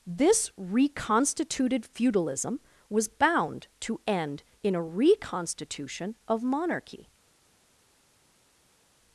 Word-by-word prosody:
This 350 - +4
reconstituted 255 - +1
feudalism 225 - 0 0.3
was 220 +1 +2
bound 290 +8 +2
to 230 - -4
end 160 -8 -2 0.2
in 205 -2 +2
a 170 - -1
reconstitution 175 - 0
of 225 0 0
monarchy. 285 +7 -3
225 Hz, 80 wpm, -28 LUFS, 180-275 Hz, 0.3 s, This